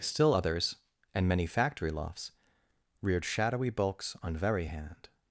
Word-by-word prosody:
Still 150 -1 +5
others, 85 -5 +2 0.4
and 95 -1 +2
many 90 -1 +3
factory 80 -1 0
lofts, 75 -1 -7 0.7
reared 90 -4 +1
shadowy 125 +3 +1
bulks 95 -4 -2
on 80 -2 -4
very 100 -2 0
hand. 75 -2 -11
90 Hz, 135 wpm, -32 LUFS, 80-110 Hz, 0.7 s, Still